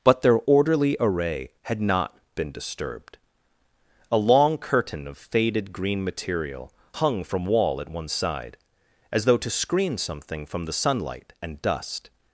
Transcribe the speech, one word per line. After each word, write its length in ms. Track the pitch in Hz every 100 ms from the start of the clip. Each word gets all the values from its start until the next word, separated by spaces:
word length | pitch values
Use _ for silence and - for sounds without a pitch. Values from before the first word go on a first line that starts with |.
But 180 | 127 131
their 180 | 131 113 -
orderly 500 | 143 147 156 143 143
array 500 | 117 87 85 73 65 _
had 180 | - 113
not 340 | 104 92 82 _ _ -
been 160 | 76
disturbed. 640 | 69 - - 73 58 - - _ _ _ _ _ _ _ _ _
A 60 | 113
long 400 | 107 131 147 156
curtain 500 | - 127 - 76 69
of 100 | 71
faded 540 | - 117 113 107 101
green 320 | 90 98 98
material 680 | 95 - - 87 76 67 62 _ _ -
hung 280 | 156 107
from 220 | 87 92 90
wall 340 | 113 87 67
at 80 | 76
one 180 | 82 80
side, 500 | - 90 71 60 - _ _ _ _ _
as 140 | 113 110
though 120 | 120
to 120 | 120
screen 480 | - - 180 190 117
something 480 | - 76 - 78 76
from 200 | 90 82
the 60 |
sunlight 600 | - 143 131 71 64 - _
and 200 | 82 76
dust. 480 | 104 78 - - - _ _